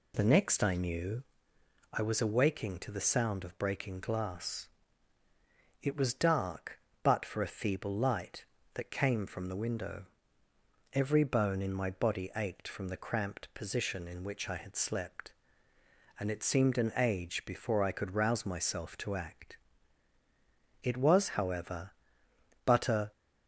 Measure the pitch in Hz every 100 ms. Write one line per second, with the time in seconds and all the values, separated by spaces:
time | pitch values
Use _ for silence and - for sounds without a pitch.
0 | _ - 104 160 - - 104 90 87 82
1 | 90 117 - _ _ _ _ _ _ -
2 | 110 113 110 113 147 - 107 92 - 101
3 | - 127 113 98 92 - 101 101 - 92
4 | 92 113 104 90 - - - _ _ _
5 | _ _ _ _ _ _ _ _ 143 143
6 | 131 - 165 151 92 80 - - _ _
7 | 139 123 - 110 95 - 107 95 101 101
8 | 131 101 - - - _ _ - - -
9 | 135 117 101 - 92 92 117 117 92 90
10 | 92 _ _ _ _ _ _ _ _ 139
11 | 135 151 143 117 104 95 95 95 95 95
12 | 117 101 92 110 104 - - - 95 90
13 | - 113 101 - - - 101 123 - 95
14 | 87 90 95 101 - 87 98 - - 101
15 | 90 - - _ _ _ _ _ _ _
16 | _ - 104 107 - 135 135 123 113 -
17 | 123 95 87 - - 92 - 107 98 -
18 | 92 101 107 117 101 87 - 90 82 -
19 | - 95 82 - - - _ _ _ _
20 | _ _ _ _ _ _ _ _ 123 123
21 | 139 185 190 - 95 90 - 87 95 _
22 | _ _ _ _ _ _ - 120 - 110
23 | 107 _ _ _